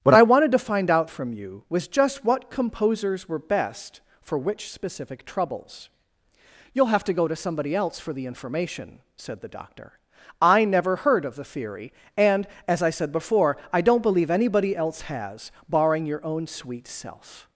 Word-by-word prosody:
What - - +9
I 225 - +12
wanted 260 +6 +6
to 255 - +5
find 205 -7 -2
out 160 -1 +3
from 135 -7 -7
you 100 -2 -12
was 175 +1 -2
just 275 0 +1
what 250 +1 +1
composers 210 -6 -2
were 160 - -3
best 180 +7 -4 0.2
for - - -6
which - - -4
specific - - -10
troubles." - - -7 0.8
"You'll 260 -5 +3
have 205 - +1
to 190 - -1
go 175 -2 +1
to 160 - -4
somebody 160 -4 -4
else 195 -4 -2
for 160 - -8
the 135 -3 -8
information," 130 +7 -7
said - - -12
the - - -14
Doctor. - - -17 0.4
"I 185 +6 +7
never 185 -2 +2
heard 285 +10 +2
of - - -7
the - - -11
theory, - - -10 0.2
and, 200 -1 +4 0.2
as 175 0 +1
I 165 - +3
said 160 -2 -4
before, 165 -2 +1
I 180 - +3
don't 240 +4 +5
believe 180 -7 +2
anybody 200 0 +2
else 160 -1 -4
has, 110 -8 -10 0.2
barring 160 -1 +2
your 150 +1 -6
own 160 0 -4
sweet 125 -5 -11
self." - - -14
175 Hz, 180 wpm, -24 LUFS, 155-210 Hz, 0.8 s, I